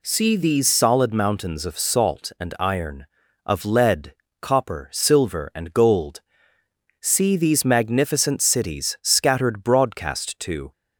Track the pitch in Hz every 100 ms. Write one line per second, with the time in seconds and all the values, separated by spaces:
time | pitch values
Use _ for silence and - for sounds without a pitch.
0 | - - 226 214 170 143 127 - 117 127
1 | 123 110 101 104 90 76 85 - - 123
2 | 104 73 - - 87 - 95 95 80 69
3 | 67 _ _ _ - 101 104 113 120 82
4 | 69 _ _ _ - 135 - 80 67 -
5 | - 147 117 85 73 80 85 120 117 98
6 | 73 - _ _ _ _ _ _ _ _
7 | - - 196 190 160 147 131 120 110 123
8 | 147 147 147 135 - - 170 139 - -
9 | - - 143 131 127 101 117 127 127 -
10 | 85 67 - - - 78 67 _ _